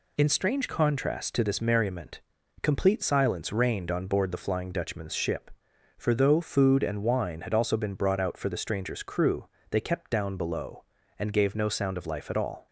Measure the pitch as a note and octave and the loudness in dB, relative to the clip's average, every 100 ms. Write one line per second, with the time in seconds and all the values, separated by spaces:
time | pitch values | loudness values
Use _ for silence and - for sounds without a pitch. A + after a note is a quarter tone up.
0 | _ - D3 - - C#4 - - D3+ C#3+ | _ 0 2 2 0 0 -2 2 2 2
1 | - A#1 - - G#2 G2 A2+ A#2 G#2 F2+ | -2 -4 -4 0 0 0 2 2 2 -4
2 | D2 - _ _ _ - - D3 F#3+ G#3+ | -12 -18 _ _ _ -4 0 4 4 2
3 | - C#3 C3 F2 D#2+ G#2 B2 G#2+ F2 F2+ | 0 2 2 0 -2 0 2 0 -2 -4
4 | F#2 G2 F#2+ F2+ - F#2 F#2 F2+ E2 E2+ | 0 0 2 -2 -2 -2 -2 -4 -4 -8
5 | E2 - - G2 - - _ _ _ _ | -8 -4 -2 -4 -6 -20 _ _ _ _
6 | - A#2 C#3 D#3 E3 - C3+ C3+ - G#2 | -2 4 4 4 2 4 6 4 2 -2
7 | G#2+ B2+ F#2 D#2+ - A2 A#2 A2+ G#2+ F#2+ | 0 0 -2 -6 0 0 2 0 -2 0
8 | F#2+ G2 F#2 - G2 F2+ - G2+ F2+ D2 | 0 2 -2 -2 -4 -4 -4 -4 -4 -8
9 | - - D#3 D#2+ - _ _ A2 - E3+ | -6 0 2 2 -6 _ _ -4 -2 -6
10 | _ A2 G2+ F#2+ E2+ D#2+ C2 - _ _ | _ -2 0 -2 -2 -2 -6 -12 _ _
11 | _ _ G#2+ G#2 G2+ G#2+ G#2+ - G2 F#2 | _ _ 0 2 2 2 -2 0 -2 -2
12 | E2+ D#2 - G#2 C2+ G#1 _ | -4 -6 -2 -2 -2 -8 _